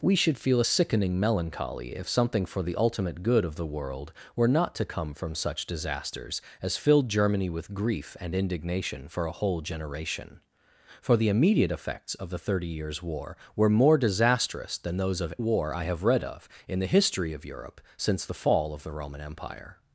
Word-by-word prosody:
We 195 - +5
should 160 -7 +3
feel 130 -2 +3
a 120 - +4
sickening 105 - +3
melancholy 85 - -2
if - - -8
something 120 -5 +2
for 95 +2 -4
the 85 0 -4
ultimate 100 -7 0
good 115 +2 +4
of 80 -3 -5
the 85 - -4
world 75 -1 -7 0.2
were 120 0 +3
not 155 +8 +3
to 110 - -1
come 80 -6 -6
from 80 +2 -7
such 80 - -2
disasters 75 -5 -4 0.2
as - - 0
filled 145 -4 +5
Germany 105 -3 +2
with 85 +4 -7
grief 105 +3 -3
and 90 -2 -6
indignation 90 -6 -3
for 85 0 -3
a 80 - -4
whole 95 -2 -1
generation; 80 -1 -6 0.6
for 120 - +5
the 110 0 +2
immediate 105 - +4
effects 80 - -5
of 95 - -9
the 90 -1 -5
Thirty 95 -4 -2
Years' 80 0 -6
War 80 -4 -7 0.2
were 105 0 +5
more 130 +9 +7
disastrous 120 0 +2
than 85 0 -5
those 95 -1 -1
of 85 -3 -4
war 110 -10 0
I 85 -2 -4
have 90 0 -3
read 120 +3 +4
of - - -10 0.2
in 95 0 -3
the 95 - -2
history 95 - +4
of 75 - -11
Europe - - -12 0.2
since - - +1
the - - -7
fall 75 0 +1
of 75 - -12
the - - -9
Roman 75 -1 -9
Empire. 75 +1 -11
90 Hz, 195 wpm, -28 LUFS, 80-115 Hz, 0.6 s, more